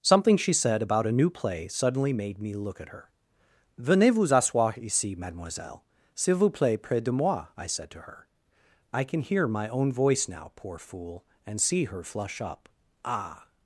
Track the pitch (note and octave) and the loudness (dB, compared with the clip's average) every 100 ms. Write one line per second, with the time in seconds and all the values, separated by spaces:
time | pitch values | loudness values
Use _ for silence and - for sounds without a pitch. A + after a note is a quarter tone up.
0 | - F#3+ G#3+ G3+ - E3+ A#2+ A2 G#2 G#2+ | 6 6 6 4 4 2 2 0 2 2
1 | A2 A#2+ E3+ - G#2+ E2+ F2 - B2+ C3 | 2 2 2 0 -4 -4 -8 -2 0 0
2 | C#3 B2 G#2 G2 G#2 G2+ G2+ F#2 - A2+ | -2 -2 -6 -8 -8 -6 -8 -8 -14 -16
3 | - _ _ _ _ _ _ - B2 F#3+ | -20 _ _ _ _ _ _ -8 2 6
4 | A#3 A3 F3 C3 - A#2+ A2+ A2 A2+ - | 6 6 6 4 4 2 2 0 -4 -2
5 | G#2 F2 F2+ E2+ E2+ E2 - A#1+ _ _ | -2 -6 -8 -8 -10 -10 -12 -16 _ _
6 | _ - - F3+ G3+ - C3 A2 - A#2+ | _ -2 0 4 2 4 2 2 0 -2
7 | A#2 B2+ E3+ C3 D2+ - E2+ - E2 E2 | 0 0 0 -2 -8 -12 -8 -8 -8 -16
8 | - - _ _ _ _ _ _ _ A#2+ | -18 -20 _ _ _ _ _ _ _ -6
9 | C3+ D#3+ - G3 C#3 G#2+ G#2+ B2+ C#3 B2 | -2 -4 0 0 0 -2 -2 0 0 2
10 | C#3 C3 - D#2+ D#2 - G2+ E2 - F#2 | 2 2 -2 -8 -14 -14 -12 -12 -14 -12
11 | F2 E2+ _ _ - G#2+ - F3+ C#3+ F#2+ | -12 -14 _ _ -10 -2 0 0 -2 -6
12 | E2 G#2+ G2 - G#2 - - _ _ _ | -8 -8 -6 -6 -8 -10 -18 _ _ _
13 | - A#2 F2+ D#2+ - _ | -6 -6 -6 -14 -20 _